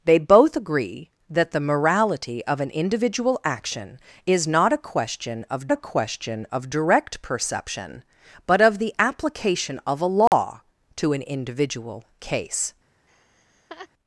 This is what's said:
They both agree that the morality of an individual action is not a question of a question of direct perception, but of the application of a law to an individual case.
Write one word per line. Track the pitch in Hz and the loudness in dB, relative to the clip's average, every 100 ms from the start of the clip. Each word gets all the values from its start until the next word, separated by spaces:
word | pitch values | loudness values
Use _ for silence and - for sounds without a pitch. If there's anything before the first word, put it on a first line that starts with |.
They | 165 165 | 6 4
both | 151 208 302 | 8 8 8
agree | 311 190 147 101 117 156 _ _ | 2 -2 -4 -4 -10 -18 _ _
that | 165 165 | -2 0
the | 156 | 0
morality | 147 147 156 190 220 156 - 120 | 0 2 2 2 0 -2 -6 -8
of | - 143 | -4 -4
an | 135 | -2
individual | 156 185 220 233 202 240 254 | -2 -2 0 -2 0 -2 -2
action | 156 127 - 131 98 123 - - | -2 -4 -6 -10 -10 -16 -20 -8
is | - 180 156 | 0 0 2
not | 160 196 | 4 4
a | - | 2
question | - 156 113 - 120 113 - | -2 -4 -4 -6 -8 -8 -6
of | 131 135 | -8 -2
a | 147 | -4
question | - 143 110 - - 110 110 | -2 -2 -2 -6 -8 -8 -6
of | 127 131 | -6 -4
direct | 151 160 247 - - | -2 4 2 2 -16
perception, | - 123 - 110 - - 92 65 _ _ - - - | -8 -6 -4 -6 -8 -10 -10 -14 _ _ -20 -14 0
but | 185 | 6
of | 220 202 | 6 4
the | 220 - | -6 0
application | 226 269 311 - 208 175 - 131 - | 0 0 -6 -2 -2 -2 -4 -8 -4
of | 143 | -2
a | 180 | 0
law | 190 226 160 95 - _ _ _ - | 2 4 4 0 -10 _ _ _ -4
to | 160 | -2
an | 143 | -2
individual | 127 139 127 123 143 123 113 107 - _ | -4 -8 -8 -4 -4 -4 -10 -14 -16 _
case. | - 131 87 - - _ _ _ _ _ _ _ _ _ _ 330 370 _ | -6 -6 -4 -6 -8 _ _ _ _ _ _ _ _ _ _ -20 -20 _